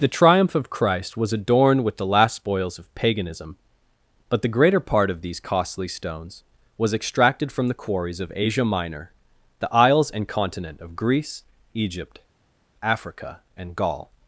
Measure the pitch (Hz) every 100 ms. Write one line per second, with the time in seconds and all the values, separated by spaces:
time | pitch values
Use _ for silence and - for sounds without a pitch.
0 | 135 - 170 185 185 160 - - 104 92
1 | 92 113 110 110 98 123 135 135 113 -
2 | 95 101 113 - - 95 92 - - -
3 | 117 107 87 80 80 78 _ _ _ _
4 | _ _ _ 120 120 110 165 190 - 113
5 | 98 85 87 85 - 95 87 - 92 -
6 | 90 80 82 - _ _ _ - 113 110
7 | - - 123 - 147 - 123 120 - 95
8 | 87 87 87 - 110 120 117 95 85 76
9 | 85 _ _ _ _ _ - 117 123 147
10 | 143 107 101 - 95 92 82 73 85 85
11 | 113 139 147 - _ _ _ 113 104 87
12 | 80 - _ _ _ _ _ _ 110 113
13 | - - 65 - _ - 90 85 92 71
14 | - _